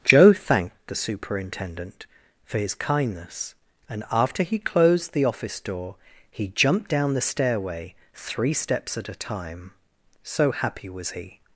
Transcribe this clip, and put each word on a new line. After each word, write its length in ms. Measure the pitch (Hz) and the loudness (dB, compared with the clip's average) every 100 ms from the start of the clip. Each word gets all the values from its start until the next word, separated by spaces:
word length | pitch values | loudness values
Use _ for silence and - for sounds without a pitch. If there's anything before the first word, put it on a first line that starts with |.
Joe 300 | - 135 196 | 8 10 10
thanked 540 | 196 - 113 90 _ - | 8 2 0 0 _ -10
the 80 | |
superintendent 1080 | 101 - 101 - 98 95 - 92 85 90 - - _ _ _ | -6 -6 -6 -4 -4 -4 -8 -8 -8 -10 -12 -20 _ _ _
for 120 | _ 110 | _ -4
his 160 | 104 | -4
kindness 800 | - - 147 131 90 87 - - _ _ _ - | -6 -2 0 0 -4 -12 -12 -12 _ _ _ -10
and 140 | 107 - | -10 -2
after 320 | 113 127 - | 0 0 0
he 140 | 170 214 | -2 -2
closed 560 | - 175 170 175 - | 0 4 6 4 0
the 120 | 151 | 0
office 340 | 131 - 107 - | 0 0 -8 -8
door 380 | - 92 90 - - - _ | -8 -6 -8 -14 -20 -20 _
he 180 | - 101 | -8 -6
jumped 420 | - 131 190 - | 0 2 2 0
down 240 | 147 143 | -2 0
the 80 | 135 | 0
stairway 720 | - - 131 113 95 85 90 - _ | -2 0 0 0 -2 -8 -10 -16 _
three 380 | - - - 127 | -18 -10 -2 -2
steps 440 | 156 - 127 - - | -2 -2 -4 -2 -10
at 120 | 104 | -10
a 60 | |
time, 560 | 95 - 104 85 85 90 _ _ _ _ _ | -12 -8 -8 -8 -12 -16 _ _ _ _ _
so 280 | - - 147 | -10 0 0
happy 380 | - 117 - 95 | 0 -4 -6 -12
was 220 | 92 90 | -8 -8
he. 300 | 90 90 - _ | -10 -14 -18 _